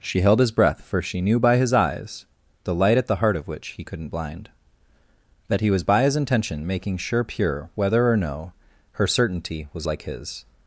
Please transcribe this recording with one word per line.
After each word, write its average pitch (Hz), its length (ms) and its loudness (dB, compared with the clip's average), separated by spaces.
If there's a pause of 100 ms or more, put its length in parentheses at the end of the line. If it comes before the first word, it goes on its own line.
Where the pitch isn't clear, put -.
She - 180 -2
held 101 180 6
his 123 120 2
breath, 82 300 2
for 92 200 -2
she 90 200 -6
knew 107 180 2
by 120 180 4
his 127 140 2
eyes, 98 540 -2 (380)
the 90 120 -2
light 98 220 4
at 127 100 0
the 101 100 0
heart 104 200 2
of 76 120 -6
which 78 200 -10 (100)
he 90 60 -10
couldn't 82 240 -10
blind, 80 420 -8 (1000)
that 101 100 0
he 107 100 2
was, 92 140 2
by 104 200 4
his 139 120 2
intention, 110 500 -2
making 92 320 -2
sure 120 260 -2
pure 76 520 -2
whether 113 340 2
or 117 60 4
no 80 380 -4 (380)
her 101 140 0
certainty 85 680 -2
was 80 120 -8
like 76 200 -4
his. - 420 -10 (200)